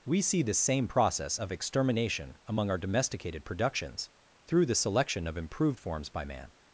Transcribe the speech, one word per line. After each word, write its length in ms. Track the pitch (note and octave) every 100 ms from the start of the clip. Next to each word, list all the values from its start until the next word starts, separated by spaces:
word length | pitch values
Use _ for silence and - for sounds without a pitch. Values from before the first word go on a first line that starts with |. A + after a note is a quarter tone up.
We 200 | - F#3
see 180 | - F3+
the 140 | A2+
same 320 | G2+ B2+ C3+ A2
process 520 | C3 G#2 - C#2+ -
of 160 | F#2+
extermination 840 | F#2 - C3+ C3 A2+ A2+ - C#2 - -
among 240 | G#2+ G#2
our 80 | F#2
domesticated 680 | F#2+ A2+ C3+ - F2+ D#2
productions, 680 | - F2 B2 - D2 G2 - _ _ _ -
through 200 | E3+ D3+
the 100 | G#2+
selection 500 | G#2+ G#2 C#3 - E2
of 100 | E2
improved 440 | E2+ - D#3 B2+
forms 320 | F#2+ D#2 C#2+
by 160 | E2+
man. 260 | C#2+ C2 C2+ - _